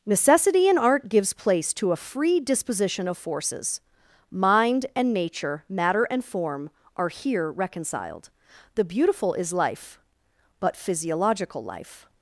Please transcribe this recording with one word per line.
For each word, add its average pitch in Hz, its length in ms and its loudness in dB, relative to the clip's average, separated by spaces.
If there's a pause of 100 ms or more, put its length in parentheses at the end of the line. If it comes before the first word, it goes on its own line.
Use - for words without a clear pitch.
Necessity 330 600 4
in 381 100 6
art 254 320 2
gives 196 240 2
place 180 400 0
to 190 180 0
a 165 40 2
free 330 440 0
disposition 208 680 -2
of 180 100 -4
forces; - 680 -6 (480)
mind 226 560 2 (100)
and 247 160 2
nature, 170 560 -4
matter 190 420 2
and 254 140 -2
form 151 460 -6 (260)
are 175 140 -2
here 165 400 -2
reconciled. 143 800 -8 (460)
The 220 80 2
beautiful 214 500 2
is 175 180 -2
life, 156 480 -4 (600)
but 185 160 0
physiological 165 880 -2
life. - 440 -14 (140)